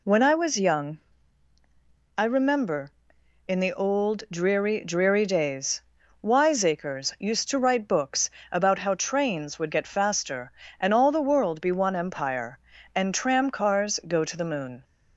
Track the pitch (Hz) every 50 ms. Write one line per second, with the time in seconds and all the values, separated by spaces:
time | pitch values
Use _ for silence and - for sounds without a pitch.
0 | _ 196 202 220 254 285 311 330 349 320 - 202 190 180 156 151 143 147 156 151
1 | _ _ _ _ _ _ _ _ _ _ _ _ _ _ _ _ _ _ _ _
2 | _ _ _ - 214 233 247 269 262 277 285 285 254 175 151 147 139 143 _ _
3 | _ _ _ _ _ _ _ _ _ - 190 185 185 185 - - 196 196 202 202
4 | 202 208 220 202 - _ 165 170 175 190 202 202 202 208 214 208 - 170 170 175
5 | 185 190 202 208 214 185 190 165 151 143 135 135 131 - - - _ _ _ _
6 | _ _ _ _ - 208 240 269 302 320 302 247 202 165 151 - - 147 135 135
7 | 135 - - _ 196 208 226 214 - - 277 277 247 254 254 240 214 - 202 156
8 | 139 - - - - - - - - - - 180 185 196 196 190 185 196 190 -
9 | - - 262 277 285 254 185 151 151 147 - - 160 156 160 156 147 - - 202
10 | 196 208 202 - - - 139 127 123 - _ - - - - _ 190 190 214 233
11 | 262 285 294 320 285 269 294 285 233 175 160 160 - 180 180 180 190 190 196 175
12 | 175 190 - - 151 135 131 127 117 117 131 _ _ _ - - - _ _ 185
13 | 190 196 180 - - 254 262 262 269 269 - - 208 208 196 202 208 208 208 -
14 | - 165 170 160 160 156 - 165 175 165 156 143 135 127 123 123 131 _ _ _
15 | _ _ _